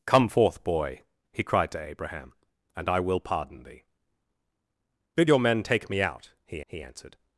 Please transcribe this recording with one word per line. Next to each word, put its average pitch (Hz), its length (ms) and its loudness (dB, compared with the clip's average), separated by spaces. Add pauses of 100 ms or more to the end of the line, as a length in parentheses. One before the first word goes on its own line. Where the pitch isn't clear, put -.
"Come 127 240 6
forth, 107 340 2
boy," 76 380 -2 (300)
he - 120 -6
cried 87 280 0
to 80 100 -8
Abraham, 73 520 -12 (420)
"and 90 140 -6
I 92 100 2
will 92 200 0
pardon 73 440 -6
thee." - 200 -20 (1300)
"Bid 160 140 4
your 147 120 6
men 117 240 2
take - 260 -2
me 98 120 0
out," 78 300 -4 (140)
he 78 200 -10
he 80 160 -14
answered. - 360 -20 (200)